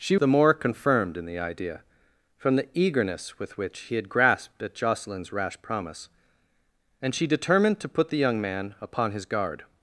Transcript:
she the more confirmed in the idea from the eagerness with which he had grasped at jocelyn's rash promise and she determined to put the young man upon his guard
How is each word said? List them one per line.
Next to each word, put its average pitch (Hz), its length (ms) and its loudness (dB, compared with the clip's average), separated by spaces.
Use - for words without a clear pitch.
she 196 140 2
the 143 80 4
more 147 300 6
confirmed 113 600 0
in 85 100 -8
the 87 120 -8
idea 85 440 -6
from 131 180 2
the 135 160 0
eagerness 131 680 -2
with - 200 -10
which 95 220 -6
he - 160 -6
had 107 120 -4
grasped - 540 2
at 107 120 -10
jocelyn's 101 560 -4
rash 95 300 -6
promise 95 480 -8
and 131 120 -2
she 165 120 0
determined 190 540 2
to 151 80 -8
put 160 200 0
the 151 80 -4
young 123 240 2
man 98 400 -4
upon 107 320 -4
his 101 140 -8
guard 95 380 -4